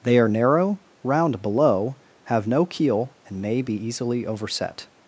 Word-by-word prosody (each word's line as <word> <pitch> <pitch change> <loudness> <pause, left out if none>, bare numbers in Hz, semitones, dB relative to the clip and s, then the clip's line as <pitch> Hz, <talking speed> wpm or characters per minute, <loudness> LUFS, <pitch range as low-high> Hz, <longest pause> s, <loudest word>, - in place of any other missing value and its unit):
They 120 0 +5
are 115 -2 +6
narrow, 150 - +3 0.2
round 140 0 +1
below, 110 +2 +2 0.3
have 115 -3 -1
no 145 +9 +3
keel 140 -7 -1
and 95 -1 -9
may 110 +5 -1
be 120 -5 -4
easily 120 +2 -3
overset. 105 0 -5
120 Hz, 155 wpm, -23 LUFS, 110-135 Hz, 0.3 s, are